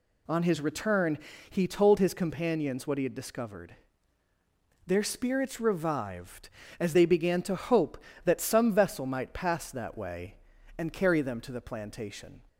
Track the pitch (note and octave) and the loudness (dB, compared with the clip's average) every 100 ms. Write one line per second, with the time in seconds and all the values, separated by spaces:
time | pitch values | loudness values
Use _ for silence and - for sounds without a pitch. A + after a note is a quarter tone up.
0 | _ _ - E3 F3 D#3 D3+ - A3 G3+ | _ _ -4 0 2 0 -2 -4 0 2
1 | E3 D3+ - - - - F3+ - G#3 G3+ | 2 -2 -6 -20 -6 -2 -2 4 6 6
2 | F#3 - E3+ C3+ E3 D#3+ D3 C3 - C#3 | 4 0 -4 -2 -2 -2 -2 -4 -4 -2
3 | C3 A2+ - - A#2 G2 F2 - _ _ | -2 -6 -10 -10 -10 -10 -16 -20 _ _
4 | _ _ _ _ _ _ _ _ - F#3+ | _ _ _ _ _ _ _ _ -2 0
5 | G#3 - B3 C4 C4+ - A3+ F3+ D#3+ C#3+ | 0 -4 -2 0 -2 0 -2 0 -2 -2
6 | G#2 F2+ F2+ - - - - - E3+ E3+ | -4 -10 -14 -20 -20 -20 -20 -4 2 6
7 | E3+ F3 F3 F3+ F3 F#3 - A#3+ D3 - | 6 4 2 -2 -2 -6 4 4 4 -4
8 | - - - E3 - A3 A#3 G3 G3 - | -20 -4 0 0 2 4 4 4 2 0
9 | C3 C3 A#2+ - F#3 E3+ - B2+ G#2 - | -6 -6 -6 -4 -4 -4 -6 -8 -8 -8
10 | F#2 F2 F2+ - - _ - - E3 - | -8 -8 -12 -16 -20 _ -18 -8 -8 0
11 | F#3+ D#3+ C3 A#2 - B2 - A#2 G#2 - | 2 4 0 -6 -8 -12 -8 -10 -8 -10
12 | G#2 - F#2 F#2+ _ | -10 -10 -16 -20 _